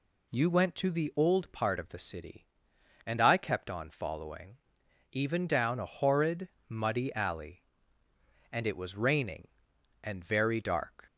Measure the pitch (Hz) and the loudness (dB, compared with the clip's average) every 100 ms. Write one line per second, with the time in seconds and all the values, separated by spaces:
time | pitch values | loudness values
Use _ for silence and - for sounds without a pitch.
0 | _ _ _ 117 170 175 185 - 190 170 | _ _ _ 0 2 4 2 0 -2 -2
1 | 151 - 160 190 - - 107 90 85 98 | -2 2 4 4 0 -2 0 0 -6 -8
2 | - 90 82 - _ _ _ _ _ _ | -8 -8 -12 -16 _ _ _ _ _ _
3 | - 113 117 185 - 120 - 87 80 - | -6 4 6 6 2 -2 -2 -8 -8 -6
4 | 80 78 78 80 87 120 _ _ _ _ | -4 -4 -6 -10 -14 -20 _ _ _ _
5 | _ 131 139 175 175 143 117 127 127 - | _ -4 -2 -2 0 0 0 -2 -6 0
6 | 139 139 160 175 185 _ _ 113 110 113 | 2 4 2 -2 -10 _ _ -2 0 0
7 | 131 - 98 80 76 90 _ _ _ _ | -2 -2 -2 -2 -8 -16 _ _ _ _
8 | _ _ _ _ _ 117 110 78 90 98 | _ _ _ _ _ -4 -2 -2 -6 0
9 | 123 147 113 78 - _ _ _ _ _ | 2 2 0 -8 -16 _ _ _ _ _
10 | 107 98 87 107 110 113 98 85 - - | -8 -8 0 2 4 2 0 -2 -2 -14
11 | - | -20